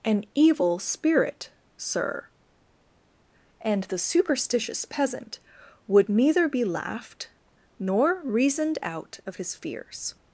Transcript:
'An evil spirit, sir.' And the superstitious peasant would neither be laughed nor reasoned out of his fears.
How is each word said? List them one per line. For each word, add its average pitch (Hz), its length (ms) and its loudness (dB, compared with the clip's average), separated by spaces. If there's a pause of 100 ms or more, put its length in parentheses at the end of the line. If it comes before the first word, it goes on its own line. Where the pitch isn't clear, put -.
'An 214 300 0
evil 190 460 4
spirit, - 720 -2 (260)
sir.' - 500 -6 (1300)
And 208 260 0
the 185 120 -4
superstitious - 880 0
peasant - 540 -4 (480)
would 196 220 6
neither 285 400 4
be 247 160 -2
laughed - 640 -8 (480)
nor 247 460 0
reasoned 277 580 0
out - 440 -10
of 190 100 -10
his - 180 -6
fears. - 600 -10 (200)